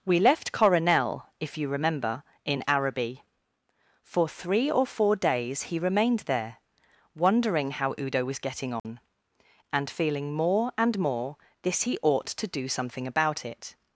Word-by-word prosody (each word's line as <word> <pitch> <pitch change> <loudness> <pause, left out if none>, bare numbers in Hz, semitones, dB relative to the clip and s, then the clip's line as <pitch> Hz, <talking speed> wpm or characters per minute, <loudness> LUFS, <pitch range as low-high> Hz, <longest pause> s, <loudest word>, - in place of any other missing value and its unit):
We 180 -2 +4
left 255 - +5
Coronel, 175 -5 +4
if 155 +1 -7
you 145 -2 -2
remember, 140 -4 -1 0.2
in 140 -2 -1
Araby. 135 -3 0 0.8
For 170 -2 0
three 205 - 0
or 260 -3 +3
four 210 -3 +2
days 130 -6 -1
he 170 - -2
remained 205 +7 +2
there, 115 -4 -3 0.6
wondering 180 -4 +3
how 135 -1 -2
Udo 135 -2 -1
was 135 +1 -5
getting 130 -2 -5
on, 115 +1 -8 0.7
and 140 -1 -1
feeling 145 -3 -2
more 190 +10 +1
and 230 -1 +2
more 140 -4 -2 0.2
this 180 0 +1
he 245 - -2
ought 150 -3 +3
to 215 - -4
do 140 -8 -5
something 125 0 -3
about 155 +2 0
it. 115 - -11
150 Hz, 150 wpm, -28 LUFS, 135-185 Hz, 0.8 s, left